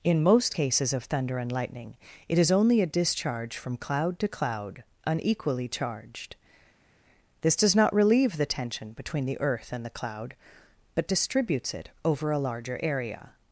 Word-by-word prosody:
In 165 -1 +3
most 225 +8 +5
cases 140 -4 +2
of 130 -3 -3
thunder 130 -2 -3
and 120 0 -5
lightning 120 -2 -6 0.3
it 170 - +2
is 175 +1 +6
only 220 +3 +5
a 185 - +2
discharge 120 -8 -1
from 125 -1 -7
cloud 155 +8 -3
to 210 - 0
cloud 110 - -6 0.2
unequally 155 - -1
charged. - - -7 1.1
This 160 -1 +6
does 210 -2 +6
not 215 -1 +5
relieve 210 - +4
the 145 - +1
tension 115 -4 -5
between 140 +3 -5
the 135 - -4
earth 130 -5 -2
and 120 -1 -6
the 115 - -8
cloud, 115 0 -9 0.6
but - - -2
distributes 190 - +1
it - - -12
over 150 -1 0
a 150 - 0
larger 125 -2 -5
area. 130 -9 -4
140 Hz, 165 wpm, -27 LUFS, 125-175 Hz, 1.1 s, is